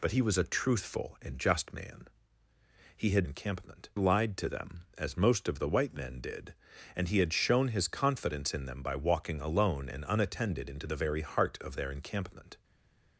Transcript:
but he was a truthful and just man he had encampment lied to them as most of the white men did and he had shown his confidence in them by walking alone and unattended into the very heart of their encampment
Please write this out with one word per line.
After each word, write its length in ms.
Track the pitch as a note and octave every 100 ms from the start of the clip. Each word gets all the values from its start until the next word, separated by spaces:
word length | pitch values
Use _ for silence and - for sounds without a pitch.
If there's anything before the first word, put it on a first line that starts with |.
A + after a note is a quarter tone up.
but 100 | E2
he 100 | B2+
was 160 | A2 F#2
a 60 |
truthful 720 | E2+ - C3 A2 - - - -
and 180 | C#2 B1+
just 340 | G2 E2 -
man 340 | - - - - _ _ _ _ _ _ _ - -
he 140 | G#2+
had 160 | G2
encampment 680 | E2 C#2 G#2 F#2 - - - G#2
lied 400 | F#2+ G2 A2+ F#2+
to 120 | C#2+
them 320 | - - F2 - -
as 200 | D2+ D#2
most 300 | G#2 A#2+ -
of 100 | C#2
the 100 | D2
white 280 | G#2 C#3+ C#2+
men 240 | B1+ B1+
did 340 | C2+ G1+ - - _ - - -
and 120 | F2
he 100 | G2+
had 160 | E2+
shown 360 | - - B2 C3+
his 180 | G#2 -
confidence 640 | - C#3 C3+ - D2 C#2+
in 120 | D2 C2
them 160 | C2
by 140 | C2+ C#2
walking 440 | D#2 E2 - D2+
alone 500 | D2 F2 G#2 C#2+ C2
and 160 | C#2 C#2+
unattended 600 | G#2+ G#2 - A2+ D2 -
into 160 | C#2+ D#2+
the 100 | D2
very 260 | D#2 D2+
heart 380 | D#2 - F#2 -
of 140 | C#2 C#2
their 140 | C#2
encampment 680 | C#2 - G#2 F#2 - - - _ _ _ _ _